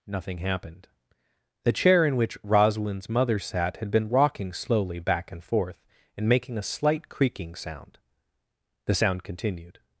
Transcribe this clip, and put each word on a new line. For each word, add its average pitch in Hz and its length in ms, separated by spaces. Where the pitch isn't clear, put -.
Nothing 92 320
happened. 92 480
The 120 80
chair 180 340
in 139 100
which 117 280
Rosalind's 104 640
mother 120 280
sat 90 400
had 104 140
been 110 180
rocking 120 440
slowly 95 460
back 87 320
and 82 120
forth 92 420
and 107 100
making 120 300
a 104 60
slight - 460
creaking 87 460
sound. - 440
The 101 100
sound 92 280
continued. 90 560